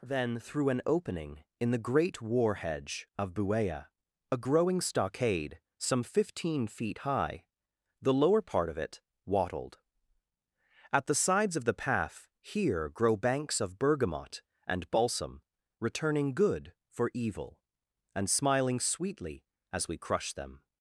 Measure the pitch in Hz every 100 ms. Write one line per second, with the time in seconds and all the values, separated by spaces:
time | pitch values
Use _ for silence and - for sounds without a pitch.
0 | 127 135 123 117 - 147 135 127 - 165
1 | 175 87 73 76 _ _ 120 123 113 135
2 | 175 - 113 123 113 95 85 76 71 -
3 | - - 98 90 98 110 101 76 - _
4 | _ _ _ 127 123 156 175 185 175 -
5 | 98 - 120 87 73 - _ _ - 127
6 | 117 208 208 - 170 156 110 - 110 -
7 | 139 131 78 67 _ _ _ _ _ _
8 | 127 135 156 214 - 95 85 78 76 -
9 | _ _ - 98 87 80 62 - _ _
10 | _ _ _ _ _ _ _ _ - 135
11 | - 147 - 190 214 165 117 104 - 110
12 | 78 - - _ - 208 180 87 78 -
13 | 117 110 123 139 151 - 101 95 139 151
14 | 110 71 71 - _ _ - 92 82 113
15 | 120 - 69 67 _ _ _ _ 113 -
16 | 156 151 143 131 202 85 71 _ _ -
17 | 120 123 117 85 64 - _ _ _ _
18 | _ 98 98 - 143 135 131 123 - -
19 | 190 - 85 71 _ _ _ 92 - 82
20 | - 95 - - 69 67 _ _